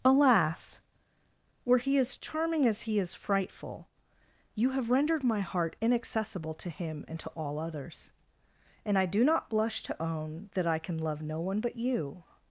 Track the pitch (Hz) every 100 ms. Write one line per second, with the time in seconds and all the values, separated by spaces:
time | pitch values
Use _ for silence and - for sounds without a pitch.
0 | 262 269 285 208 160 165 - - _ _
1 | _ _ _ _ _ _ - 247 269 277
2 | 254 - - 311 330 320 254 208 226 214
3 | 180 - - 196 190 - 131 101 - _
4 | _ _ _ _ _ - 247 269 233 254
5 | 302 320 254 214 190 180 165 - 233 240
6 | - 220 214 175 160 160 175 - 165 151
7 | - 165 - - 151 151 165 156 135 -
8 | - _ _ _ _ _ _ _ - 196
9 | 185 190 269 320 - 214 226 - - -
10 | 160 160 156 156 - 190 170 160 - 160
11 | 160 151 151 156 180 202 233 226 240 247
12 | 143 175 - _ _